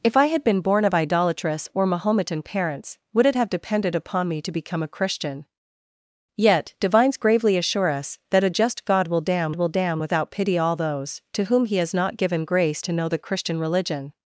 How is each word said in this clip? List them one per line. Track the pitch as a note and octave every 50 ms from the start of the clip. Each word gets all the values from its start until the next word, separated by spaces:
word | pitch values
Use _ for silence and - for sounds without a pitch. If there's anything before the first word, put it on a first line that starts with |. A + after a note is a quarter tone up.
| -
If | A3+ -
I | C4 C#4+
had | D4+ D#4+ D#4+ -
been | A#3 G3+ F#3+
born | E3+ F#3+ G3 G#3+ G#3+
of | G3 F#3
idolatrous | E3+ D#3+ D3 F3 E3+ F3+ F3 E3 - - D#3+ D3+ D#3 - - _
or | F#3+ F#3+
Mahometan | F#3+ F3+ F3 E3 G#3 G#3+ G#3+ F3 - E3+ D#3
parents, | - - - G3 F3+ E3 C#3+ C#3 - - - _ _ _ -
would | A3 B3
it | C#4 C4
have | B3 A#3+ G3
depended | - E3+ - - G#3+ G#3+ G3+ F#3 E3
upon | E3 - - - F#3 F3+
me | F3 D#3+ D#3
to | - -
become | D#3+ E3 - - F3+ E3
a | D#3+
Christian? | D3+ - - F#3 F#3+ - - - D3 C#3 C#3 C#3+ _ _ _ _ _ _ _ _ _ _ _ _ _ _ _ _ _ _
Yet, | - G#3+ A3 F#3 D#3 - - _ _
divines | - F#3 F#3+ A3 B3 C4+ C4
gravely | - - G#3+ A3 A#3 A#3 G#3+ F#3+
assure | F3+ E3 - - G3+ F#3+ E3
us, | C#3+ C#3 C#3+ - - _ _ _
that | - F#3+ G3
a | F#3+
just | F3 - G#3+ B3 - - _
God | - G3 F#3+ F#3
will | E3 E3+ E3+
damn | D3+ F3+ F3+ F3+ E3 D#3 D#3
will | E3+ F3 E3+
damn | D#3+ F#3+ F#3 F3 E3 D#3+
without | D#3 D#3 F3+ D#3+ D#3 _
pity | - - G3 G3 F3+
all | E3+ E3 E3 E3+
those, | D3+ E3 D#3 D3 C#3 C3+ D3 - - _ _ -
to | - G3+
whom | G3 A#3+ B3+ B3+
he | G#3 G#3
has | F#3 E3+ E3 -
not | F3+ F3+ F#3+ -
given | - F#3+ F3 F3 E3 D#3+
grace | - F3+ F#3 F3 D3+ D3+ -
to | - - E3+
know | E3+ E3 E3
the | E3
Christian | D#3+ - - G3 F#3 - - E3 D#3+
religion! | D#3+ D#3+ E3+ F#3 F3+ - D#3+ C#3 C#3 C#3+ _ _ _ _